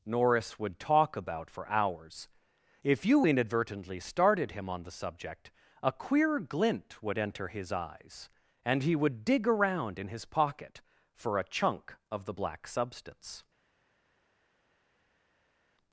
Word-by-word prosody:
Norris 120 Hz, +1 st, +2 dB
would 100 Hz, -6 st, -6 dB
talk 155 Hz, 0 st, +4 dB
about 80 Hz, -3 st, -7 dB
for -, -, -11 dB
hours. 90 Hz, -7 st, -1 dB, 0.6 s
If 140 Hz, +5 st, +2 dB
you 280 Hz, +2 st, +7 dB
inadvertently 115 Hz, -, +1 dB
started 185 Hz, -, +3 dB
him 100 Hz, -2 st, -8 dB
on 90 Hz, -2 st, -6 dB
the 90 Hz, -, -14 dB
subject -, -, -10 dB, 0.3 s
a 130 Hz, -, +3 dB
queer 300 Hz, +1 st, +2 dB
glint 225 Hz, -, -1 dB
would 105 Hz, -1 st, -3 dB
enter 100 Hz, -2 st, -3 dB
his 95 Hz, -2 st, -9 dB
eyes, -, -, -8 dB, 0.4 s
and 130 Hz, +3 st, +2 dB
he 165 Hz, +2 st, +3 dB
would 140 Hz, -7 st, 0 dB
dig 260 Hz, -4 st, +3 dB
around 190 Hz, -, +2 dB
in 100 Hz, +1 st, -8 dB
his 115 Hz, -1 st, -9 dB
pocket 150 Hz, -2 st, -1 dB, 0.3 s
for -, -, -2 dB
a -, -, -1 dB
chunk -, -, -1 dB, 0.2 s
of 105 Hz, -2 st, -6 dB
the -, -, -6 dB
black -, -, -6 dB
substance. 120 Hz, 0 st, -7 dB
120 Hz, 135 wpm, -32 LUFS, 100-155 Hz, 0.6 s, you